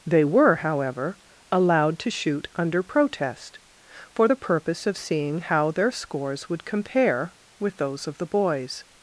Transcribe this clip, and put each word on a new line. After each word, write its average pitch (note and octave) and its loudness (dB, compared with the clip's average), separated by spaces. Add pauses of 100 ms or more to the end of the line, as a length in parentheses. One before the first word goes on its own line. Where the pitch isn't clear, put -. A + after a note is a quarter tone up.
They D#3 4
were, F#3+ 6
however, C#3 -4 (320)
allowed E3 4
to - -4
shoot - -4
under E3+ 0
protest - -2 (560)
for A3+ 4
the B3+ 4
purpose E3 -2
of G3 -2
seeing D3+ -4
how D#3 0
their G3+ 0
scores C#3 -8
would E3+ -6
compare G3+ -2 (260)
with G3+ -4
those C#3 -4
of D3+ -10
the F3 -4
boys. D#3 -2 (180)